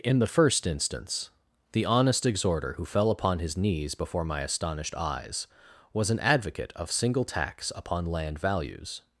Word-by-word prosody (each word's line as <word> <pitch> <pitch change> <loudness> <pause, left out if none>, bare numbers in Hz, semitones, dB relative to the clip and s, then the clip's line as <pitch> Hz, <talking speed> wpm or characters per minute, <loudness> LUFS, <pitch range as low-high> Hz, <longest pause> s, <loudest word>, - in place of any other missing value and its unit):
In 125 +2 +4
the 115 - +5
first 155 +3 +5
instance, 75 -5 -2 0.4
the 110 -1 +2
honest 125 +3 +5
exhorter 95 - +1
who - - -7
fell 105 +2 +3
upon 95 -3 +1
his 85 -2 -4
knees 90 -6 -1
before 90 -2 -4
my 75 -3 -3
astonished 75 +2 -3
eyes, - - -4 0.5
was 110 0 +1
an 115 0 +2
advocate 145 -6 +2
of - - -7
single 125 +2 +2
tax - - -3
upon 85 0 -4
land 80 -3 -4
values. 95 0 -3
95 Hz, 165 wpm, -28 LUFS, 80-115 Hz, 0.5 s, the